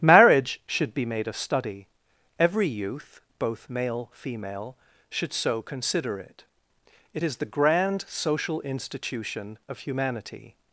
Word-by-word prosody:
Marriage 160 Hz, -, +10 dB
should 110 Hz, -, -1 dB
be 130 Hz, -, 0 dB
made 115 Hz, -1 st, -3 dB
a 110 Hz, -, -4 dB
study. 105 Hz, -8 st, -3 dB, 0.5 s
Every 185 Hz, +5 st, +4 dB
youth, 105 Hz, -8 st, -7 dB, 0.2 s
both 115 Hz, -1 st, -4 dB
male 125 Hz, -1 st, -3 dB
female, 105 Hz, -1 st, -8 dB, 0.3 s
should -, -, -3 dB
so 115 Hz, -, 0 dB
consider 125 Hz, -5 st, -2 dB
it. 95 Hz, -, -16 dB, 0.7 s
It 155 Hz, -, -4 dB
is 160 Hz, -8 st, -1 dB
the -, -, -3 dB
grand 170 Hz, -, +3 dB
social 155 Hz, +1 st, -1 dB
institution 125 Hz, -6 st, -6 dB
of 135 Hz, -4 st, -9 dB
humanity. 130 Hz, -5 st, -5 dB
125 Hz, 130 wpm, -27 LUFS, 110-150 Hz, 0.7 s, Marriage